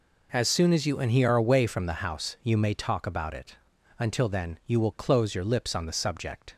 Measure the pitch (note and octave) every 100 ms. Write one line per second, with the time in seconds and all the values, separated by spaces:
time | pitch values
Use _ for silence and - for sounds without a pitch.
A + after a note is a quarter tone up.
0 | _ _ _ B2+ A#2 - F3 E3+ D3 C#3
1 | B2+ B2+ A#2+ A#2+ A2+ C3+ A#2 - F2 E2
2 | F#2 D#2 - - A2+ A2 G#2+ G#2+ - G2
3 | - F2 D#2+ - - - _ _ _ -
4 | A#2 - A#2 F#2+ E2+ E2 - A#2 A2 -
5 | - B2+ G#2+ F#2+ F#2+ A#2+ - F2+ E2 -
6 | G2+ E2 D#2+ - -